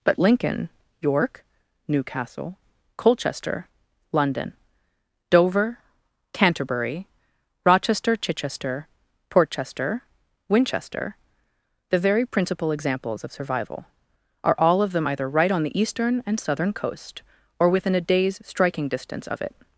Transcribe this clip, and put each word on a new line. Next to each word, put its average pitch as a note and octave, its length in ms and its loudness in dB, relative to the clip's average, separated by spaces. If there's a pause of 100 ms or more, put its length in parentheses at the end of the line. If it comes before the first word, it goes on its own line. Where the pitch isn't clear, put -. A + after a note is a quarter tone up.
But - 160 0
Lincoln, G3 500 2 (300)
York, D3 460 -2 (420)
Newcastle, C#3 680 -4 (400)
Colchester, - 680 0 (440)
London, C#3+ 420 0 (760)
Dover, F#3 500 4 (540)
Canterbury, C#3 760 0 (580)
Rochester, G#3 500 4
Chichester, C#3+ 720 -6 (420)
Portchester, D#3 760 0 (460)
Winchester, - 680 0 (720)
the F3+ 100 2
very G3+ 260 2
principal F3 460 -2
examples C3 520 -4
of A#2 80 -10
survival, B2+ 540 -6 (580)
are E3 140 4
all F3 240 4
of G3+ 100 0
them E3 160 -2
either C#3 240 -4
right D#3+ 220 2
on E3+ 120 0
the D3+ 160 -2
eastern A#3+ 460 -2
and G#3+ 140 -2
southern D#3+ 340 -2
coast - 500 -8 (360)
or F3 100 4
within F#3 260 2
a F#3 60 0
day's F#3+ 420 0
striking F3 440 -2
distance - 400 -8
of - 140 -8
it. - 180 -8 (180)